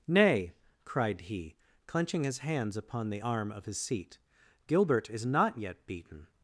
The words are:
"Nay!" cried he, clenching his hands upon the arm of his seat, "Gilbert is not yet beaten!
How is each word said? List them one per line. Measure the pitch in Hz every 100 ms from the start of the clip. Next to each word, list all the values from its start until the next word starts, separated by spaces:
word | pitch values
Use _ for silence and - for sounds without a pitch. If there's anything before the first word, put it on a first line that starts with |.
| -
"Nay!" | 185 208 117 87 - _ _
cried | - 139 110 90
he, | 87 101 80 _ _ _ -
clenching | 165 170 175
his | 139 127
hands | 147 151 107
upon | 104 - 120 107
the | 104
arm | 117 117 104
of | 104 101
his | 98
seat, | - 110 85 - _ _ _ _ -
"Gilbert | 165 190 120 -
is | 110 120
not | 147 220 139
yet | 98 87 -
beaten! | 90 - 76 76 _